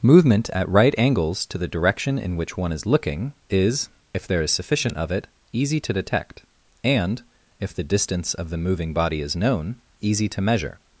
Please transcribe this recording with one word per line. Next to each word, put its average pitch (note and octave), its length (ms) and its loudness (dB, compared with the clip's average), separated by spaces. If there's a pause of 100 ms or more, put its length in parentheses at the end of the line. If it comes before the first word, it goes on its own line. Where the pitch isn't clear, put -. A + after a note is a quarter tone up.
Movement B2+ 460 8
at F#2 180 -2
right G#2 300 6
angles F#2+ 480 0
to - 140 -8
the F2 80 -2
direction F#2 500 0
in F2+ 180 -4
which E2 220 -4
one F2 140 -2
is D#2 160 -4
looking A2+ 460 -2 (180)
is, G2 380 0 (260)
if F#2+ 100 -4
there F2+ 160 0
is D2+ 80 -2
sufficient - 480 -2
of D#2+ 140 -4
it, F#2+ 160 -4 (260)
easy C#3+ 260 -2
to - 140 -6
detect, - 500 -4 (400)
and, A#2 380 0 (380)
if - 160 -6
the F2+ 80 -4
distance F2+ 500 -2
of E2+ 160 -8
the E2 80 -4
moving E2+ 360 -2
body D#2+ 280 0
is D2 140 -4
known, G2+ 400 -2 (260)
easy G#2 260 0
to G2 140 -4
measure. F#2+ 400 -2 (180)